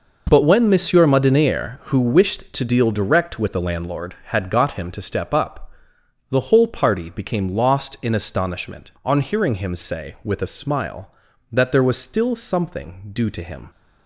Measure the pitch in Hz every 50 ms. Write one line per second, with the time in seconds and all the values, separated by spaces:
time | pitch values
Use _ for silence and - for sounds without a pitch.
0 | _ _ _ _ _ - 151 147 147 147 190 240 240 214 170 135 - - - 175
1 | 170 151 139 135 131 135 131 147 156 127 85 64 62 85 120 - - - 143 131
2 | 123 120 123 170 208 - - - - - - - 127 117 120 123 123 113 107 107
3 | 98 101 143 170 165 - - - 107 98 - 92 87 90 87 85 85 87 87 80
4 | 87 90 - - - - - 110 95 92 107 117 135 143 - - 87 87 - -
5 | 95 - - 107 87 - - 151 110 76 - - - - - - - _ _ _
6 | _ _ _ _ _ _ 127 135 - - 220 226 233 226 - - - 123 101 90
7 | 82 85 - - 98 - 120 104 98 92 92 104 120 131 139 139 - - - -
8 | - 117 113 104 - - - 107 92 92 90 - - - - - - - _ _
9 | _ 127 139 143 139 - 208 220 208 147 110 90 101 92 87 - - - 87 82
10 | 73 71 - - - 104 98 - 95 87 - - - 143 147 139 101 76 - -
11 | - - _ _ _ _ _ _ _ _ 110 123 127 127 - 135 131 127 123 -
12 | - - - 220 233 254 240 233 - - - 175 170 165 - - 67 80 87 95
13 | 101 104 98 117 117 107 - - 85 80 76 64 57 - _ _ _ _ _ _
14 | _